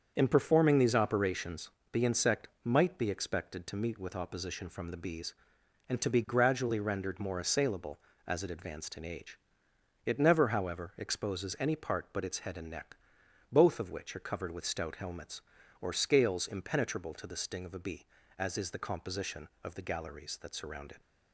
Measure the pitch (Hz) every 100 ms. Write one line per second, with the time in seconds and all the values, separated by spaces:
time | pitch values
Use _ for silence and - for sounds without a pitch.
0 | _ - 135 143 - 160 156 143 123 117
1 | 107 104 98 87 87 82 - _ _ 117
2 | 120 113 120 107 - _ 120 127 175 -
3 | 107 95 - 92 - 90 85 101 117 110
4 | 92 95 87 90 90 - 87 - 85 87
5 | 87 82 82 _ _ _ _ _ - 127
6 | 127 120 113 120 123 127 123 113 104 98
7 | 95 92 101 90 87 - 139 92 80 71
8 | _ _ - 87 95 82 - 78 - -
9 | 82 82 - - _ _ _ _ _ _
10 | - 120 151 160 123 107 92 85 87 -
11 | 104 - 104 92 98 - 151 156 - 92
12 | - 101 92 - 95 87 82 80 - -
13 | _ _ _ _ _ 131 175 - 95 78
14 | - - - 101 90 85 - - 82 -
15 | 92 87 78 - _ _ - _ 92 87
16 | - 143 117 90 - 101 - - 117 -
17 | 85 80 - 87 - 95 90 92 92 78
18 | _ _ _ - 95 107 95 - - 90
19 | - 95 95 82 73 _ 92 85 87 82
20 | 80 73 76 - 73 - 78 76 69 -
21 | _ _ _